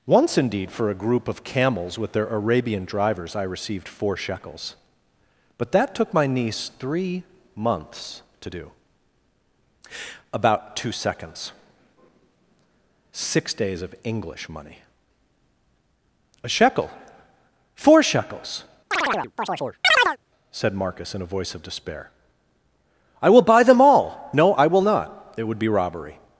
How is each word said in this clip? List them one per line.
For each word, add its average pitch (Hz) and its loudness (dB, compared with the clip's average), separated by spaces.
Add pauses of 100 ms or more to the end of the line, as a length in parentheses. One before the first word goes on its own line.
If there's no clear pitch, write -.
Once 226 4
indeed, 101 -2
for 110 -2
a 101 -4
group 117 -2
of - -8
camels 117 -2
with 107 -6
their 107 0
Arabian 110 -2
drivers, 101 -4
I 101 -4
received 92 -8
four 101 -4
shekels; - -12 (840)
but 120 -4
that 185 0
took - -4
my 151 2
niece 127 -4
three 180 -6 (300)
months - -6 (180)
to 98 -12
do."[] 85 -12 (1600)
About 107 0
two 120 -6
seconds. - -8 (1600)
Six - -4
days 95 -6
of 90 -12 (100)
English 104 -8
money. 76 -18 (1600)
"A - -10
shekel! - 2 (840)
Four 311 6
shekels!" - -6 (1900)
said 107 -2
Marcus 92 -6
in 92 -8
a 87 -10
voice 95 -6
of 82 -14
despair; 78 -14 (1120)
"I 165 6
will 233 10
buy 226 6
them 240 6
all, 240 4
no, 170 6
I 143 8
will 185 4
not, 156 -2
it 113 -6
would 110 -4
be 110 0
robbery. 87 -2 (220)